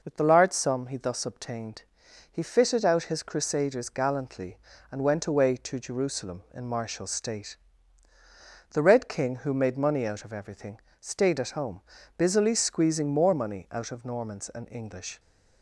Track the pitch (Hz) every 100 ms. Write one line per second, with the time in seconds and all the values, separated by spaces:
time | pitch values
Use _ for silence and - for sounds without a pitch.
0 | - - 156 165 185 - - 131 123 131
1 | 123 120 123 - - 117 110 107 _ _
2 | _ - - - 165 - 247 233 196 165
3 | - 160 - 151 - 147 143 131 120 -
4 | 135 139 131 - 90 - - - _ 135
5 | 139 156 165 147 131 127 - 131 - 123
6 | 139 - 98 90 - - 123 117 110 -
7 | 95 - - 107 104 - _ _ _ _
8 | _ _ - - - - _ 156 156 247
9 | - - 127 123 143 135 131 131 143 147
10 | 110 104 - 107 101 101 104 104 _ _
11 | - - 190 143 120 156 131 90 _ -
12 | - - 175 208 214 233 - - 160 156
13 | 147 143 180 165 110 98 - 120 113 123
14 | 120 120 110 104 - 117 117 123 110 92
15 | - - _ _ _ _